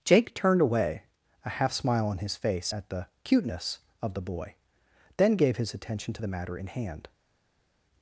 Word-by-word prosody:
Jake 205 +7 +7
turned 185 -2 +4
away, 115 -7 +2 0.4
a - - -4
half 130 0 +1
smile 120 -4 +1
on 105 -2 -2
his 100 -1 -3
face 90 -2 -1
at 105 -3 -5
the" 95 0 -6 0.2
cuteness" 260 -4 +1 0.2
of 115 -4 -3
the 100 - -5
boy; 90 -3 -8 0.6
then 205 +3 +6
gave 145 -7 +4
his 115 -4 -2
attention 110 +2 -6
to 110 - -11
the 110 - -3
matter 90 -2 -6
in 95 +2 -8
hand. 95 -8 -7
110 Hz, 180 wpm, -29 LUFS, 95-130 Hz, 0.6 s, Jake